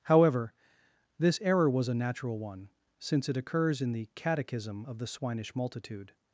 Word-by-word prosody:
However, 160 -9 +6 0.7
this 170 0 +4
error 185 -6 +5
was 130 -1 +1
a 125 - 0
natural 120 -1 -3
one, 100 -2 -11 0.3
since 145 -2 -1
it 140 - -1
occurs 155 +2 0
in 125 -2 0
the 110 -2 -6
"Catechism 120 -10 -3
of 125 -4 -10
the 120 - -6
Swinish 115 -2 -6
Multitude." 120 -6 -7
125 Hz, 160 wpm, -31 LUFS, 115-150 Hz, 0.7 s, However